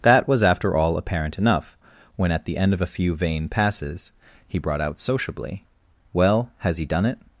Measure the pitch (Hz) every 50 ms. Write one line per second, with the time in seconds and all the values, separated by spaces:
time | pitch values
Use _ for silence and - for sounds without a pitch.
0 | - 120 123 131 - - 139 120 104 90 90 - - 98 - 78 80 80 82 85
1 | - - 92 82 78 78 - - 101 117 104 73 - - _ _ _ - - -
2 | - _ _ - 92 87 82 80 - - 80 73 95 98 98 87 92 - - -
3 | 90 90 82 76 87 82 80 78 78 78 - 110 104 104 104 - 76 71 80 90
4 | - - _ _ _ - - - _ _ - 87 71 82 73 76 76 76 76 -
5 | - - 131 127 - - - - 60 65 85 - _ _ _ _ _ _ _ _
6 | _ _ - 87 92 98 107 113 123 120 _ _ - 90 82 82 80 71 80 82
7 | 98 120 135 - - - _ _